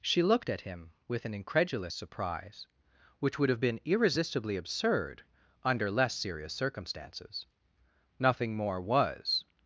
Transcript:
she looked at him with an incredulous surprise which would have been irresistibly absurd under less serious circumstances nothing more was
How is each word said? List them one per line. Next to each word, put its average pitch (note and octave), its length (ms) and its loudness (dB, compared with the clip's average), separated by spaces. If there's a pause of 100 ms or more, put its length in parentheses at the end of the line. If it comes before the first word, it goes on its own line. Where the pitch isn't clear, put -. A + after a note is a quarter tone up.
she - 200 2
looked G#3+ 260 4
at G2+ 120 -2
him E2+ 280 -10 (180)
with A#2+ 180 -2
an A2 100 -4
incredulous G2+ 580 0
surprise - 760 -6 (520)
which C#3 180 0
would C#3 120 4
have A#2+ 120 2
been A#2 240 2
irresistibly D#3 720 2
absurd F#2 680 -2 (400)
under A2+ 260 2
less A#2+ 260 2
serious E2+ 380 -6
circumstances - 960 -8 (720)
nothing B2 360 2
more G2+ 240 0
was G2+ 680 0 (220)